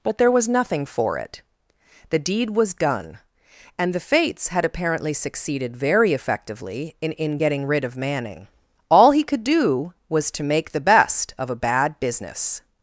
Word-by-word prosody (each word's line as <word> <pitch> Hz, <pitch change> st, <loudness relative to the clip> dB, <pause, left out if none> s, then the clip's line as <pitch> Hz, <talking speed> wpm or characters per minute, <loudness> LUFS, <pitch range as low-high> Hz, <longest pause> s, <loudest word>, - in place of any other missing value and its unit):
But 220 Hz, -, -3 dB
there 245 Hz, 0 st, +5 dB
was 245 Hz, -2 st, +3 dB
nothing 215 Hz, -13 st, 0 dB
for -, -, -2 dB
it; -, -, -12 dB, 0.7 s
the 160 Hz, -, +2 dB
deed 195 Hz, +10 st, -2 dB
was 215 Hz, -2 st, +1 dB
done; 125 Hz, -, -3 dB, 0.6 s
and 180 Hz, 0 st, -1 dB
the 180 Hz, -, -2 dB
Fates 310 Hz, -, +1 dB
had 175 Hz, -2 st, -1 dB
apparently 165 Hz, -2 st, -3 dB
succeeded 135 Hz, -4 st, -4 dB
very 200 Hz, -, +3 dB
effectively 130 Hz, -, -5 dB
in 160 Hz, 0 st, -3 dB
in 155 Hz, -1 st, -4 dB
getting 145 Hz, -2 st, -1 dB
rid 150 Hz, 0 st, 0 dB
of 130 Hz, 0 st, -7 dB
Manning. 130 Hz, -6 st, -6 dB, 0.4 s
All 260 Hz, -, +10 dB
he 300 Hz, +1 st, +2 dB
could 280 Hz, -6 st, -3 dB
do 180 Hz, -, +1 dB
was 155 Hz, -1 st, 0 dB
to 150 Hz, -, -6 dB
make 150 Hz, +2 st, -1 dB
the 155 Hz, -3 st, -5 dB
best -, -, +5 dB
of 130 Hz, -1 st, -6 dB
a 120 Hz, -, -6 dB
bad 130 Hz, +5 st, 0 dB
business. 125 Hz, -3 st, -3 dB
155 Hz, 175 wpm, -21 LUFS, 135-205 Hz, 0.7 s, All